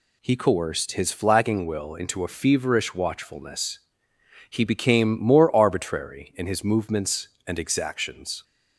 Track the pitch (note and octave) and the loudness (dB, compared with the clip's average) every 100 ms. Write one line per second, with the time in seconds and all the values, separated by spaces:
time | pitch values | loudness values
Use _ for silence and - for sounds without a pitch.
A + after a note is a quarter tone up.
0 | _ _ - B2+ - F#2 E2 D#2+ - - | _ _ -4 0 2 2 0 -4 -6 -4
1 | F#2 - G#2 A2 A#2 G#2 E2+ D#2 D2+ E2 | -4 0 4 4 4 -2 -4 -6 -8 -8
2 | - F#2+ F2 - C3+ C#3 B2+ A#2 - F2+ | -8 -6 -8 0 2 2 2 0 0 -4
3 | F2 D#2 - D2+ C#2+ D2 - - _ _ | -4 -4 -14 -16 -14 -8 -8 -10 _ _
4 | _ _ _ - - - A2+ A2 - A#2 | _ _ _ -20 -12 -4 -2 0 4 4
5 | A2 A2 A2 D3 D#3+ A2 G#2 F2+ - D#2 | 4 0 4 6 6 6 4 2 -6 -8
6 | C#2+ C#2 - - F2+ F#2 G#2 A2 G#2 G#2+ | -8 -16 -18 -8 -6 -4 0 0 0 -2
7 | F#2 - - _ - F2 E2 - D2+ - | -2 -6 -8 _ -8 -8 -4 -4 -4 -6
8 | - - - - _ _ _ | -10 -10 -12 -12 _ _ _